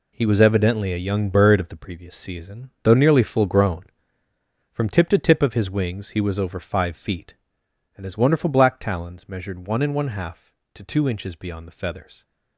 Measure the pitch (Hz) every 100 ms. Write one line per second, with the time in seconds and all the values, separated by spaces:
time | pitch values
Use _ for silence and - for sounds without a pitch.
0 | _ _ 110 104 107 107 107 110 98 90
1 | 92 104 101 98 104 101 85 85 - 87
2 | 87 - - 87 87 107 131 _ 113 120
3 | 151 143 107 117 98 98 101 85 - _
4 | _ _ _ _ _ _ _ - 110 -
5 | 170 196 - 156 135 120 98 98 90 92
6 | 98 107 101 95 92 90 - 98 87 82
7 | - 90 - _ _ _ _ _ _ -
8 | 95 95 127 156 170 135 127 - - 90
9 | 87 87 - 92 92 90 90 113 147 143
10 | 143 101 85 - _ _ _ - 101 151
11 | 143 107 95 85 90 82 82 _ 90 82
12 | - - _ _ _